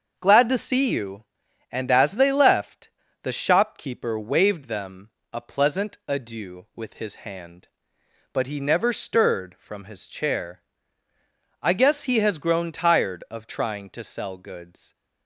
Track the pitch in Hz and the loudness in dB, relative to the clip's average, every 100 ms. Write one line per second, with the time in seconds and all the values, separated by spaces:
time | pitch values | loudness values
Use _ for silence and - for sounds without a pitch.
0 | _ _ 185 214 226 254 - 247 269 135 | _ _ 6 6 6 0 0 0 0 0
1 | 98 101 _ _ _ _ _ 127 131 127 | -4 -8 _ _ _ _ _ -6 2 4
2 | 147 208 269 277 269 117 - _ - _ | 4 4 2 6 4 4 -2 _ -20 _
3 | _ _ 131 120 - 180 214 - 135 120 | _ _ -6 -4 4 4 4 -4 -10 -6
4 | 120 110 107 147 202 175 117 107 95 92 | -4 -4 -2 2 2 0 -6 -6 -6 -14
5 | 101 _ _ 117 - - 147 151 208 - | -20 _ _ -10 -8 2 2 2 -6 -10
6 | - 143 117 113 95 90 - - 110 - | -6 -6 -6 -10 -10 -12 -16 -12 -12 -8
7 | 107 - 110 95 87 87 _ _ _ _ | -10 -10 -12 -12 -14 -18 _ _ _ _
8 | _ _ _ 135 127 147 139 165 233 226 | _ _ _ -4 -4 -4 0 0 0 -2
9 | - 233 190 104 92 _ _ 104 98 101 | 0 2 2 0 -6 _ _ -14 -12 -14
10 | - - 151 113 87 90 _ _ _ _ | -14 -6 -2 -2 -6 -14 _ _ _ _
11 | _ _ _ _ _ _ 147 185 262 302 | _ _ _ _ _ _ -2 4 2 2
12 | - 247 208 160 165 165 170 - 170 160 | 0 2 2 0 0 0 -2 0 2 4
13 | 101 90 - 113 - - 117 104 98 - | 2 -6 -10 -12 -10 -4 -4 -4 -10 -12
14 | 110 - 101 95 98 90 87 87 - _ | -10 -8 -8 -8 -12 -14 -14 -20 -20 _
15 | _ _ | _ _